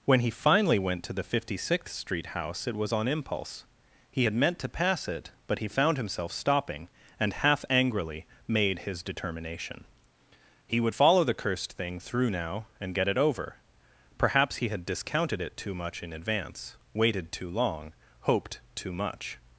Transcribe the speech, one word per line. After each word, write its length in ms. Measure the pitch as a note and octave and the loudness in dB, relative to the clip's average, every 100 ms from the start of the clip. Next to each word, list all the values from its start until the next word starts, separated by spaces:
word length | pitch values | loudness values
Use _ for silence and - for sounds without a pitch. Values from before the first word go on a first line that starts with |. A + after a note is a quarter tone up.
When 160 | - C3 | 6 4
he 100 | A#2+ | 4
finally 480 | - D3 F#3 G3+ G#2+ | 2 4 6 6 4
went 240 | F#2+ F2+ | 2 -2
to 80 | - | -4
the 100 | F#2+ | -6
Fifty 360 | - A#2 - F#2+ | 0 -2 -2 -6
sixth 340 | - F3 - | -2 -2 -2
Street 340 | - - F2 D#2+ | -12 -4 -4 -4
house 380 | - D#2+ E2+ | -6 -6 -4
it 100 | - | -4
was 160 | G#2+ G#2 | -2 0
on 160 | A2 A2+ | 0 0
impulse. 580 | D3+ - - - - - _ _ _ _ | -2 -4 -6 -6 -14 -18 _ _ _ _
He 160 | - | 0
had 100 | A#2 | 2
meant 240 | A2 D3+ F3+ | 4 2 0
to 100 | - | -8
pass 400 | - F3+ F#3 - | -2 0 0 -4
it, 240 | D#2+ - - - | -6 -8 -20 -4
but 100 | G#2 | -2
he 80 | G#2+ | 0
found 300 | - D3+ C#3 | 2 2 2
himself 340 | G#2+ - E2+ | -4 -4 -6
stopping, 580 | - - C#3 - D2+ E2 _ - - | -2 2 2 0 -10 -10 _ -20 -2
and 140 | G#2 | -2
half 320 | - D3 D3 - | 2 2 2 4
angrily 560 | B2+ C3 G#2+ D#2+ D#2 - - - | 4 4 0 -2 -6 -12 -14 0
made 340 | A2 G2+ F2+ | 2 4 0
his 220 | - F2+ | -4 -6
determination. 840 | - F2+ F2+ E2 E2 E2+ - - - _ _ _ _ - _ _ _ | -6 -6 -6 -6 -8 -8 -10 -10 -16 _ _ _ _ -20 _ _ _
He 120 | A#2 | 2
would 160 | A2+ | 2
follow 320 | - D3 F#3 | 6 6 8
the 100 | C#3+ | 4
cursed 400 | A2+ G#2+ F#2 - | 0 -2 -2 -6
thing 280 | - F2+ F2+ | -6 -6 -6
through 300 | - B2 B2 | -4 0 2
now 360 | F#2 E2 G2 G#2+ _ | 0 -2 -6 -8 _
and 140 | F#2+ | -4
get 140 | F#2 F#2+ | 0 2
it 80 | G2+ | 2
over. 380 | D3+ A#2 D2 - _ _ _ _ _ - | 2 0 -6 -10 _ _ _ _ _ 0
Perhaps 400 | A2+ C#3 C#3 - | 2 4 2 0
he 120 | A2+ | -4
had 160 | G2+ | -4
discounted 560 | F2 F2+ - D#3 E3 F#2 | -4 -6 -2 -2 -2 -2
it 160 | E2+ - | -4 -6
too 160 | G#2 | -6
much 300 | F#2 F2 - | -4 -6 -6
in 80 | E2+ | -10
advance, 640 | E2 F#2 G#2+ C#2+ - - - _ | -6 -2 -2 -4 -10 -16 -18 _
waited 380 | A2 A2+ G2+ E2+ | 2 2 2 -4
too 180 | - F2+ | -8 -4
long, 440 | F#2+ A#2+ D#2+ D#2+ - - - | 0 0 -2 -10 -16 -20 -2
hoped 380 | - A2+ - - - | 2 2 0 -14 -10
too 180 | - F#2 | -8 -6
much. 460 | F2 G2+ - - - - | -2 -4 -4 -12 -12 -18